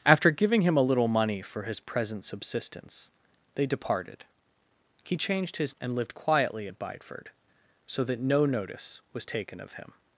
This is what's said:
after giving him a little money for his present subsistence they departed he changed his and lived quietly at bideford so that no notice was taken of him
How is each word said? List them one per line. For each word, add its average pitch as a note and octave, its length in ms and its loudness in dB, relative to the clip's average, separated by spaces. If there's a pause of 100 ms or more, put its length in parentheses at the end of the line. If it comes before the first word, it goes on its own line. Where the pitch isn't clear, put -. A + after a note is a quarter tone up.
after D3+ 260 8
giving G#3 300 2
him E3+ 160 6
a C#3 40 6
little B2+ 260 4
money A2 340 2
for G2+ 220 -10
his G#2+ 160 -6
present G#2+ 460 -4
subsistence - 840 -8 (460)
they C#3+ 100 0
departed A#2+ 600 -4 (800)
he - 120 -2
changed F#3+ 420 -4
his D3 220 -4
and B2 160 -4
lived A#2+ 180 -4
quietly A#2+ 540 0
at F#2+ 120 -12
bideford - 500 -12 (600)
so - 160 -2
that A#2+ 160 -2
no C#3 260 4
notice A2+ 560 -4 (120)
was A#2 120 -6
taken G2 360 -6
of G2 120 -16
him - 200 -16 (240)